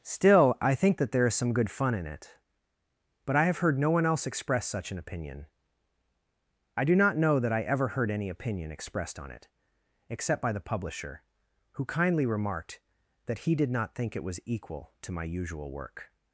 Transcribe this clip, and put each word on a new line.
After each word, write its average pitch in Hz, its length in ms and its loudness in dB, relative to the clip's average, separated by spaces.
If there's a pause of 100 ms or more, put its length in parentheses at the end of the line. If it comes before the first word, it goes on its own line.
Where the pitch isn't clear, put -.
Still 180 560 6
I 135 140 4
think 190 240 4
that 139 140 0
there 123 160 4
is 113 80 2
some 120 180 0
good 107 160 2
fun 131 240 0
in 90 140 -4
it, - 320 -14 (840)
but 135 100 0
I 135 100 6
have 175 140 0
heard 160 180 4
no 147 140 2
one 165 140 4
else 165 200 0
express 123 400 -2
such - 260 -6
an 95 60 -6
opinion. 73 480 -10 (1300)
I 131 100 0
do 170 100 4
not 196 220 4
know 156 220 4
that 117 140 2
I 113 80 2
ever 131 280 0
heard 117 200 -2
any 104 180 -2
opinion 90 440 -6
expressed - 480 -8
on 69 100 -12
it, 60 180 -18 (600)
except - 340 -4
by 117 120 0
the 98 80 -4
publisher, 80 640 -8 (480)
who 135 140 -6
kindly 165 400 0
remarked 104 540 -4 (460)
that 117 140 -4
he 165 160 0
did 143 140 0
not 120 240 -2
think 117 220 -4
it - 80 -6
was 87 220 -6
equal 101 460 -8 (100)
to - 100 -10
my 85 140 -4
usual 82 440 -6
work. 67 400 -12 (240)